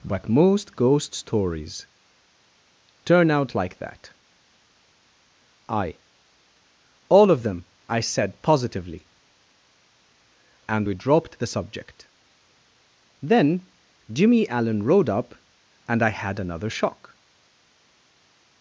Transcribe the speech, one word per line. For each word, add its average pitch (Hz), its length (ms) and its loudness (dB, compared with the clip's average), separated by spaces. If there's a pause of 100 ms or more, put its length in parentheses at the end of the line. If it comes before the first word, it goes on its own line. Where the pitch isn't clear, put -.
But 101 220 -6
most 180 480 2
ghost 139 380 0
stories 87 720 -6 (1200)
turn 170 240 4
out 143 240 0
like 92 240 -4
that - 360 -16 (1600)
I"" 101 300 -4 (1080)
All 196 200 8
of 127 160 2
them," 92 220 -4 (240)
I 117 100 -2
said 104 420 -4
positively, 113 680 -2 (1600)
and 107 180 -2
we 101 80 -4
dropped 147 480 -2
the 120 80 -6
subject. - 600 -10 (1120)
Then 170 440 2 (440)
Jimmy 214 380 2
Allen 113 340 0
rode 151 260 2
up, 107 240 -4 (540)
and 117 160 0
I 110 60 2
had 101 320 -6
another 87 280 -8
shock. - 440 -6 (1500)